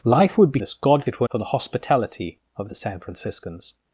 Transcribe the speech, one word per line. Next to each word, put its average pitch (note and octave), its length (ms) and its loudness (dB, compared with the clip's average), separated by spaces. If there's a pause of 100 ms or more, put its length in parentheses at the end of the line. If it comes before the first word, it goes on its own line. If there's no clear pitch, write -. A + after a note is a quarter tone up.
Life C#3+ 340 4
would F#3 140 6
be - 80 -2
this - 140 -4
God C#3+ 360 2
it - 120 -8
were A#2+ 100 2
for - 80 -4
the G#2+ 80 -4
hospitality - 920 -2 (160)
of G2+ 140 -8
the - 60 -12
San F#2+ 240 -6
Franciscans. - 760 -10 (180)